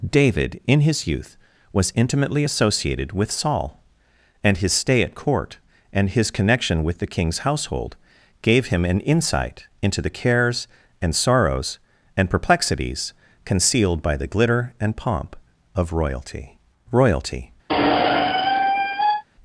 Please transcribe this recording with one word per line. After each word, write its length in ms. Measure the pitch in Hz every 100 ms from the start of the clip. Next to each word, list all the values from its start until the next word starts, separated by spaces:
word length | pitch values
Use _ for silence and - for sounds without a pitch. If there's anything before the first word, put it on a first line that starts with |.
| -
David 520 | 143 139 85 64 -
in 160 | - 147
his 240 | 151 151
youth 320 | - 67 - - _ _ _
was 200 | 101 92
intimately 480 | - 123 143 139 147
associated 720 | 147 - 107 - 73 64 67
with 180 | 95 107
Saul, 520 | - 151 117 69 - _ _ _ _ _ _
and 160 | 104 92
his 140 | 92
stay 300 | - - 127
at 120 | 82
court 440 | - - 120 - - _ _ _
and 180 | 98 98
his 200 | 117 107
connection 540 | - 101 123 - 82
with 140 | 80 87
the 80 | -
king's 320 | - 82 -
household 580 | 135 147 - 65 58 - _ _ _ _
gave 240 | - 127 -
him 180 | 87
an 160 | 87 92
insight 640 | - 160 - 69 62 - - _
into 180 | 101 -
the 100 | 80
cares 580 | - 123 120 120 120 - _ _ _
and 120 | 85
sorrows 640 | 78 - 127 87 65 - - _ _ _ -
and 140 | 92
perplexities 840 | 92 - 175 - - 64 65 - _ _ _
concealed 580 | - 95 - 127 95 85
by 120 | 78
the 120 | 73 76
glitter 480 | 95 117 120 123 _
and 180 | 107 110
pomp 380 | 131 87 - - _ _ _
of 180 | - 85
royalty 640 | 82 76 62 - 69 65 _ _ _ -
royalty. 600 | 117 131 71 - 64 - - _ - - - - - 740 762 762 784 784 784 807 807 831 831 - _